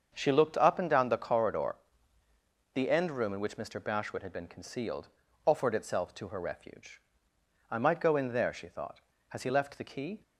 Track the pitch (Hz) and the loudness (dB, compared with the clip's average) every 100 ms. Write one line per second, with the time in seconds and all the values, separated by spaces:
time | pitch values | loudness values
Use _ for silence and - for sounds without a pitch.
0 | _ - 151 135 156 - 160 180 175 143 | _ -2 4 4 4 6 4 4 2 4
1 | 123 113 - 117 107 85 65 - _ _ | 4 0 2 2 2 0 -4 -6 _ _
2 | _ _ _ _ _ _ _ 135 131 156 | _ _ _ _ _ _ _ -2 2 2
3 | 180 135 107 98 104 - 107 107 113 107 | 0 -2 -2 -2 -4 -6 -10 -8 -2 -2
4 | 104 - 95 87 87 - - 127 107 73 | -2 -8 -8 -10 -10 -14 -10 -6 -4 -6
5 | - _ _ _ - 151 127 104 - 101 | -10 _ _ _ 2 2 2 0 -2 -2
6 | 87 - 101 101 85 - - - - - | -2 -8 -10 -6 -6 -8 -14 -18 -20 -20
7 | _ _ _ _ _ _ _ 113 139 170 | _ _ _ _ _ _ _ 2 2 4
8 | 170 147 131 120 92 - 80 - 71 - | 2 2 0 0 0 -2 -12 -8 -10 -10
9 | _ _ _ 117 131 135 139 - 110 - | _ _ _ -6 0 0 0 -10 -12 -8
10 | 143 214 _ | -8 -10 _